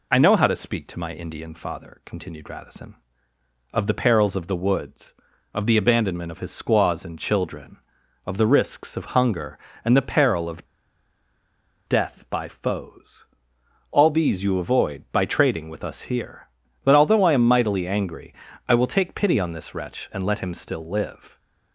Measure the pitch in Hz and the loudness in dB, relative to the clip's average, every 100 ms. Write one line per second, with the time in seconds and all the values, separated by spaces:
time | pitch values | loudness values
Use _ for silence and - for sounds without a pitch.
0 | _ 127 160 202 117 90 - 87 - - | _ 4 6 6 4 2 -4 -6 -6 -8
1 | 85 80 82 80 80 80 87 78 - - | -8 -6 -8 -8 -10 -10 -8 -10 -12 -20
2 | - 82 - 78 78 78 - - - - | -14 -12 -10 -12 -12 -14 -12 -14 -16 -18
3 | _ _ _ _ _ _ _ 110 101 104 | _ _ _ _ _ _ _ -4 -2 0
4 | 123 113 104 95 87 90 95 92 76 - | 4 4 4 0 -4 -2 0 0 -2 -16
5 | - _ _ _ _ - 107 110 101 117 | -20 _ _ _ _ -4 2 2 4 2
6 | 104 87 85 - 92 - - 110 92 82 | 0 -2 -6 -8 -8 -8 0 2 4 0
7 | 87 80 - 104 87 73 69 - _ _ | -6 -10 -2 -2 -2 -6 -14 -20 _ _
8 | _ _ - 95 110 135 101 - - - | _ _ -8 0 2 2 -2 -8 -10 -10
9 | - 127 127 85 73 - - - 117 131 | -2 0 0 -2 -8 -12 -20 -8 2 2
10 | 127 - 135 90 85 80 _ _ _ _ | 2 0 2 0 -4 -8 _ _ _ _
11 | _ _ _ _ _ _ _ _ _ 117 | _ _ _ _ _ _ _ _ _ 0
12 | 90 - - 85 80 - - 92 65 - | 0 -8 -8 -6 -6 -6 -4 -4 -8 -20
13 | - - _ _ _ _ _ _ _ 143 | -20 -20 _ _ _ _ _ _ _ 4
14 | 156 151 151 92 98 92 87 127 87 69 | 4 4 2 2 0 0 2 2 2 -4
15 | - 104 95 - 139 90 78 80 85 - | -2 0 0 2 2 0 -8 -8 -8 -8
16 | - 123 - - - _ _ _ - 147 | -6 -4 -6 -14 -20 _ _ _ 4 6
17 | 151 214 185 135 120 123 107 101 90 101 | 6 4 4 4 4 4 2 0 0 -2
18 | 95 78 - - - - - 120 123 - | -2 -6 -14 -20 -20 -18 0 2 2 0
19 | 185 - 175 127 87 82 - 82 76 - | -2 -2 0 0 0 -6 -8 -10 -10 -12
20 | - 101 95 101 92 85 - 85 80 104 | -10 -4 -2 -2 -4 -6 -8 -8 -4 -4
21 | 101 - - _ _ _ _ | -4 -8 -20 _ _ _ _